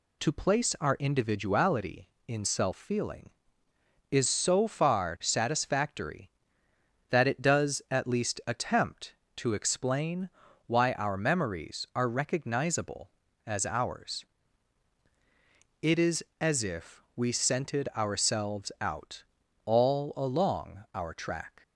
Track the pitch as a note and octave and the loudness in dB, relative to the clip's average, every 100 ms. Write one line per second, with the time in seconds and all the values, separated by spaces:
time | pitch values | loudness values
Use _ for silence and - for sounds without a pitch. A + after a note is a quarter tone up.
0 | _ _ - - - A3 - - C#3+ C3 | _ _ -4 0 2 2 0 0 0 0
1 | C#3 C#3 A2+ G#2+ G#2+ G2+ F#3 C3 F#2+ E2+ | 2 0 0 -2 2 2 2 0 -4 -12
2 | - _ - A2+ G2 - G2 - - G#3 | -20 _ -10 -6 -4 0 -2 -2 -6 -4
3 | A#2+ - - _ _ _ _ _ _ _ | -4 -8 -16 _ _ _ _ _ _ _
4 | _ C#3 B2+ - - F#3 A3 - D3+ G#2+ | _ 2 2 0 4 4 2 2 4 4
5 | F2 E2+ - - A#2 D3+ - C#3 D3 - | 0 -2 -2 0 0 0 0 -2 -2 -6
6 | D#2 - G2 _ _ _ _ _ _ _ | -8 -10 -18 _ _ _ _ _ _ _
7 | _ B2 C3 - C3+ C#3+ D3 C#3 - C3 | _ 4 4 4 4 4 2 -2 -2 -2
8 | B2+ B2 A#2 - - A#2+ - A3+ D#3+ - | 0 0 0 -4 -6 -6 0 2 2 -4
9 | - _ _ - A#2+ G2+ - - B2+ C3+ | -20 _ _ -4 -2 0 -2 -2 -2 -2
10 | D#3+ F3 F#3+ _ - _ - A#2 B2 - | -2 -6 -8 _ -20 _ 0 2 4 2
11 | G#2 G2 A2 F3+ C3 F2 D2 - - B2 | -4 0 0 2 0 -4 -8 -12 -6 -2
12 | B2 A#2+ D3 F3 A#2 A#2 D#3 - E2+ - | 0 0 -2 -4 -2 -2 0 -2 -4 -12
13 | - _ _ _ - G2+ G2 A2+ A2+ - | -14 _ _ _ -6 -2 -2 0 -2 -4
14 | - - - _ _ _ _ _ _ _ | -10 -12 -12 _ _ _ _ _ _ _
15 | _ _ _ _ _ _ _ _ D3+ E3 | _ _ _ _ _ _ _ _ 0 4
16 | E3+ E3 - _ D#3+ C#3+ G#2 E2 - - | 2 0 -8 _ 0 0 -2 -6 -10 -20
17 | _ - A#2+ A#2 - B2+ C3+ C#3+ C3+ - | _ -2 -2 0 0 0 0 -2 -2 -2
18 | G#2+ G2+ - A2+ G#2 G#2 - - G2+ D2+ | -2 0 0 0 -2 -6 -8 -6 -4 -4
19 | - - _ _ _ _ - A2+ B2+ C#3+ | -10 -18 _ _ _ _ 4 6 6 2
20 | C#3+ - C3+ C3+ F#3 F2+ E2 F2 G#2+ F#2+ | -2 -4 -2 2 0 0 -6 -16 -10 -8
21 | E2 - - E2 - - _ | -8 -8 -8 -8 -8 -18 _